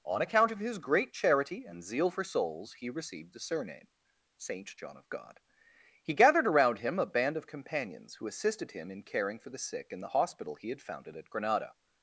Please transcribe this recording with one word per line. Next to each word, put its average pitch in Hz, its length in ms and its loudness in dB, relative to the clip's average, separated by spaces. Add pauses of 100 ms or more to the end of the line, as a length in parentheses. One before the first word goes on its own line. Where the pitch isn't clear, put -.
On 98 180 0
account 220 300 4
of 208 80 -8
his 214 200 -4
great 151 340 2
charity 151 520 2
and 87 180 -12
zeal 127 260 2
for 190 140 -4
souls 87 500 -2
he 123 160 -10
received 92 440 -10
the 117 60 -16
surname, 110 480 -6 (480)
Saint - 400 -10
John 69 220 -14
of 65 120 -20
God. 57 320 -12 (640)
He 156 120 -4
gathered 277 320 8
around 131 320 6
him 139 200 -2
a 139 80 0
band 131 300 2
of 151 120 -8
companions 135 680 -8
who 113 120 -8
assisted 208 440 -2
him 90 200 -8
in 98 120 -10
caring 107 360 -2
for - 120 -14
the 101 80 -10
sick - 320 -8
in 95 80 -8
the 92 100 -10
hospital 127 460 0
he 107 140 -8
had 135 120 -6
founded 76 360 -10
at 80 120 -14
Granada. 107 460 0 (280)